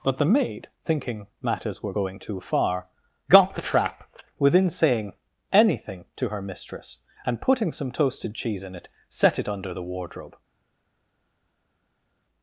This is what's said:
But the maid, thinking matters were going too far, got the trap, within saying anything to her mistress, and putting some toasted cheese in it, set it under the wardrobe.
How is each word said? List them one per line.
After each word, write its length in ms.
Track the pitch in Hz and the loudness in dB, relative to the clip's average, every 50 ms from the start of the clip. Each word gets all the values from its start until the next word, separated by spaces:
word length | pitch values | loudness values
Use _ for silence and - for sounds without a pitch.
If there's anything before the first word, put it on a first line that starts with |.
| _ | _
But 140 | 139 131 | -2 0
the 80 | - 147 | 2 2
maid, 420 | 156 220 294 240 120 107 110 - _ _ _ _ | 4 4 2 2 -2 -6 -10 -12 _ _ _ _
thinking 440 | - 160 147 - - 110 107 101 _ _ _ | -2 -2 -2 -2 -6 -8 -8 -10 _ _ _
matters 420 | - 120 110 101 - 110 98 - - | -4 -2 -2 -2 -4 -6 -6 -4 -6
were 100 | 104 | -4
going 280 | 92 104 98 92 95 92 | -2 -2 -2 -2 -4 -8
too 200 | - - 104 92 | -8 -8 -8 -8
far, 480 | - - - 143 120 95 90 92 90 _ _ _ _ _ _ _ _ - | -6 -2 0 0 2 0 0 -4 -6 _ _ _ _ _ _ _ _ 6
got 260 | - 196 90 - - | 8 8 8 6 -4
the 60 | - | -8
trap, 460 | - - - 123 98 - - _ - _ _ - - _ _ | -6 0 0 2 2 0 -6 _ -20 _ _ -20 -20 _ _
within 320 | _ 143 143 147 185 190 180 | _ 2 6 6 6 4 4
saying 440 | - - 165 147 123 113 104 101 - _ _ _ _ _ _ _ | 2 2 2 4 4 2 0 -6 -12 _ _ _ _ _ _ _
anything 540 | - 196 233 214 139 110 _ - 98 90 90 _ _ | 4 6 6 6 2 0 _ -10 -12 -12 -14 _ _
to 120 | - 127 104 | -4 -2 -2
her 120 | 107 101 | -2 -4
mistress, 580 | 98 98 90 - - - 92 - - - - _ _ _ _ - - | -4 -6 -6 -8 -8 -8 -10 -8 -8 -8 -10 _ _ _ _ -6 -4
and 160 | 127 120 - | -4 -4 -2
putting 320 | - - 262 - 220 170 - | 2 0 2 2 0 -4 -4
some 180 | - 143 131 | -4 -6 -6
toasted 440 | - - 147 131 - - - 107 107 | 0 0 0 0 0 -4 -8 -8 -8
cheese 280 | - - 120 107 95 95 | -4 -4 -2 -2 -2 -6
in 120 | 92 92 | -8 -10
it, 140 | 87 - - _ _ _ _ | -12 -14 -16 _ _ _ _
set 300 | - - - - - - | 0 2 4 4 4 2
it 100 | 113 107 | -4 -2
under 240 | 101 98 92 95 87 | -4 -4 -4 -6 -6
the 100 | 92 87 | -6 -6
wardrobe. 540 | 90 90 92 90 87 - 90 76 76 - _ _ _ _ _ _ _ _ _ _ _ _ _ _ _ _ _ _ _ _ _ _ _ _ _ _ _ _ _ _ _ _ _ _ _ _ _ _ _ _ _ | -6 -6 -6 -6 -8 -8 -12 -12 -14 -18 _ _ _ _ _ _ _ _ _ _ _ _ _ _ _ _ _ _ _ _ _ _ _ _ _ _ _ _ _ _ _ _ _ _ _ _ _ _ _ _ _